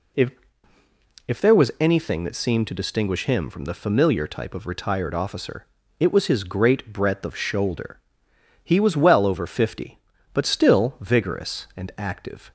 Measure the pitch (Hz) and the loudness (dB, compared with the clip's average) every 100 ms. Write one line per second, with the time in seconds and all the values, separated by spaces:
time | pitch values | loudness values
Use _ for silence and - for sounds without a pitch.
0 | _ - 127 _ _ _ _ _ _ _ | _ -2 -2 _ _ _ _ _ _ _
1 | _ - - 120 208 220 131 - 160 165 | _ -18 -8 0 6 6 4 2 2 2
2 | - 82 87 - - 113 107 92 95 113 | 0 -4 -4 -4 -2 0 -2 -4 -4 -2
3 | 104 90 - 117 67 87 69 - 107 107 | -2 -2 -2 -2 -4 -8 -10 -6 -2 2
4 | 165 92 78 - - 90 - 87 - 95 | 2 2 -4 -8 -10 -10 -8 -6 -4 -2
5 | 82 85 95 - - - _ _ _ _ | -2 -4 -6 -8 -12 -14 _ _ _ _
6 | 175 196 - 123 92 98 117 131 - 101 | 2 2 2 -2 -2 2 2 2 -4 -2
7 | 101 98 82 - - 101 98 82 - - | -2 -2 -8 -8 -6 -2 -2 -4 -10 -16
8 | _ _ _ _ _ _ - 180 214 156 | _ _ _ _ _ _ 0 2 2 4
9 | 165 131 101 90 85 - 113 - - - | 6 6 4 0 -4 -2 -2 -2 -14 -14
10 | _ _ _ - - - 302 110 117 - | _ _ _ -4 -4 2 4 6 2 -6
11 | 92 120 95 - - - - - 92 - | 0 0 0 -8 -10 -12 -14 -12 -12 -8
12 | 98 87 - - - | -8 -8 -12 -16 -20